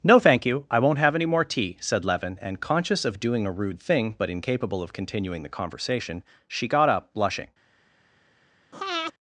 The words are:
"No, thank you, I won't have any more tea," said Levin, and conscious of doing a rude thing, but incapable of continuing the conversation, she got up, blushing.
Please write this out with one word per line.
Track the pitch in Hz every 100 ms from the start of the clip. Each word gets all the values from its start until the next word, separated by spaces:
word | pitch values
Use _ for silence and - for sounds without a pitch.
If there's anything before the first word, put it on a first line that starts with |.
"No, | 175 240
thank | 165 123 123
you, | 131 143
I | 117
won't | 135 147
have | 147
any | 160 165
more | 165
tea," | 165 - 95 -
said | - 107
Levin, | 90 90 92 95
and | 98 95
conscious | - 160 170 190
of | - 101
doing | 120 120
a | 98
rude | 90 101 87
thing, | - 156 110 110
but | 90
incapable | 87 104 127 104 95
of | 85
continuing | - 98 110 95 85
the | 71
conversation, | - 90 - - 123 - - - _ _
she | - 120
got | 147 151
up, | 98 _
blushing. | 110 101 - - _ _ _ _ _ _ _ _ _ _ _ _ - 381 339 330 _ _